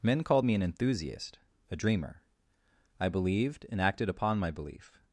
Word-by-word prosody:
Men 130 +8 +3
called 135 -4 +4
me 120 -4 +4
an 100 - +1
enthusiast, 90 - -3 0.3
a - - -5
dreamer. 105 - -1 0.8
I 90 - +1
believed 95 +10 0
and 100 -4 -3
acted 100 +3 +2
upon 105 +3 0
my 85 -4 -1
belief. 75 -1 -14
100 Hz, 165 wpm, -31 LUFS, 90-115 Hz, 0.8 s, called